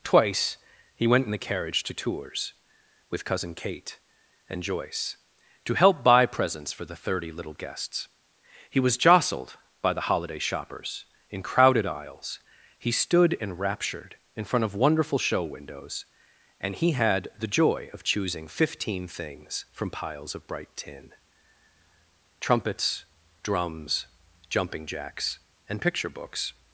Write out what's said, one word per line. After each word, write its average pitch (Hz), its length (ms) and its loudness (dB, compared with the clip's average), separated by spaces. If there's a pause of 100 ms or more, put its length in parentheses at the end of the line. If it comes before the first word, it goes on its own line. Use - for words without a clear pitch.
Twice - 540 4 (380)
he 117 120 2
went 123 180 6
in 107 60 -4
the 104 60 -2
carriage 87 460 -2
to - 100 -8
Tours - 600 -6 (560)
with - 160 -6
Cousin 90 280 -2
Kate - 460 -10 (500)
and 87 140 -6
Joyce, 87 540 -6 (460)
to 117 120 -2
help 175 280 6
buy 123 220 8
presents 82 480 -4
for 87 120 -8
the 82 100 -10
thirty 85 360 -4
little 78 220 -10
guests. - 540 -8 (600)
He 135 100 2
was 127 180 2
jostled 165 600 4 (240)
by 92 120 2
the 85 140 -4
holiday 85 320 0
shoppers - 680 -6 (240)
in 95 140 -8
crowded 127 420 6
aisles. 73 540 -8 (400)
He 120 120 -2
stood 175 480 4
enraptured 98 760 -4 (200)
in 110 80 -4
front 117 220 2
of 98 80 -4
wonderful 143 460 4
show 95 240 0
windows, 71 640 -10 (540)
and 98 160 -4
he 170 160 0
had 107 360 2 (100)
the 110 100 -4
joy 104 460 2
of - 100 -14
choosing 85 440 -2
fifteen 98 600 -2
things 76 640 -10
from 95 200 -4
piles 76 440 -8
of 80 120 -12
bright 78 280 -10
tin - 380 -14 (1300)
trumpets, - 680 0 (380)
drums, 82 640 -2 (420)
jumping 87 380 -2
jacks, - 540 -8 (280)
and 101 140 -6
picture - 260 -2
books. - 460 -10 (200)